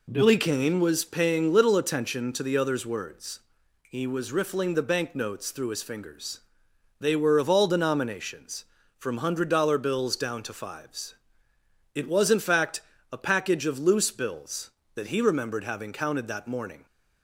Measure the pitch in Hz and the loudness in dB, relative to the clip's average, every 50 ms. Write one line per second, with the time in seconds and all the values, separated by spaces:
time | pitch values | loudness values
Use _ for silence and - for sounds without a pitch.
0 | _ - 113 139 196 226 226 170 - 170 147 131 135 151 175 180 175 170 165 160 | _ -6 0 4 6 6 6 6 4 0 0 2 2 2 2 2 2 2 2 0
1 | - - - 170 170 165 165 160 160 160 160 214 226 233 208 180 - - 160 131 | -2 -4 -2 0 0 2 2 2 2 4 4 6 6 6 4 2 2 0 -4 -4
2 | 113 - - 127 120 123 127 - 139 135 135 139 135 135 127 120 110 113 117 110 | -4 -4 -6 -6 -6 -6 -6 -6 -4 0 0 0 0 0 -2 -4 -4 -4 -6 -6
3 | 92 80 78 _ - - - - _ _ _ _ _ _ _ _ _ _ - 127 | -6 -8 -14 _ -14 -14 -14 -14 _ _ _ _ _ _ _ _ _ _ -8 -6
4 | 131 127 131 131 123 107 127 185 190 - - 190 185 180 170 156 139 117 175 180 | -6 -4 -4 -4 -6 -2 -2 -4 -4 -2 -2 -2 -2 0 0 0 0 2 0 0
5 | 170 165 - 139 117 104 101 - - - - 139 131 117 107 - - - 117 107 | 0 -4 -4 -4 -4 -4 -6 -8 -10 -10 -6 -4 -4 -4 -4 -6 -8 -8 -10 -10
6 | 98 80 73 73 - - - - _ _ _ _ _ _ _ _ _ _ _ _ | -10 -14 -16 -12 -12 -12 -12 -12 _ _ _ _ _ _ _ _ _ _ _ _
7 | 135 147 156 156 151 151 151 147 135 147 185 196 208 180 180 180 165 160 151 147 | 0 0 2 4 4 6 6 6 6 6 6 6 6 4 4 2 2 2 2 0
8 | 131 117 104 90 - - - - 135 - - - - _ _ _ _ _ _ _ | 0 -2 -4 -8 -10 -12 -12 -14 -16 -14 -14 -14 -14 _ _ _ _ _ _ _
9 | - 131 120 117 135 170 175 165 175 156 165 160 156 156 151 139 123 139 135 131 | -6 -6 -4 -2 -2 -2 0 0 0 2 2 2 4 4 2 2 0 0 0 0
10 | 127 123 - - 131 123 120 117 110 - 110 - 117 98 87 - - - - - | -2 -2 -2 -4 -4 -6 -6 -8 -10 -12 -12 -12 -12 -12 -12 -14 -18 -16 -14 -14
11 | - - - _ _ _ _ _ _ _ _ _ _ _ _ _ _ _ _ 143 | -14 -14 -16 _ _ _ _ _ _ _ _ _ _ _ _ _ _ _ _ -8
12 | 139 127 165 196 208 180 220 196 - 180 170 165 160 - - - _ _ _ _ | -4 0 2 2 6 6 4 2 4 2 2 2 2 0 -4 -14 _ _ _ _
13 | _ _ - - - 185 190 190 190 190 180 151 131 156 135 131 147 175 202 214 | _ _ -14 -8 -2 0 0 0 2 2 0 2 0 -4 -4 2 4 4 4 4
14 | - - - - 127 107 87 76 69 - - - - - _ _ _ _ _ 113 | 2 -2 -2 -4 -6 -6 -6 -8 -12 -12 -12 -12 -12 -14 _ _ _ _ _ -10
15 | 107 110 151 214 240 220 165 139 120 110 110 110 98 117 113 101 107 104 101 - | -8 -2 -2 2 4 4 2 2 -2 -2 -6 -6 -4 -6 -8 -6 -8 -12 -6 -4
16 | 156 151 151 139 120 110 110 104 - 120 127 123 113 95 78 73 _ _ _ _ | -2 -2 -2 -2 -4 -4 -8 -8 -6 -6 -6 -6 -6 -8 -12 -16 _ _ _ _
17 | _ _ _ _ | _ _ _ _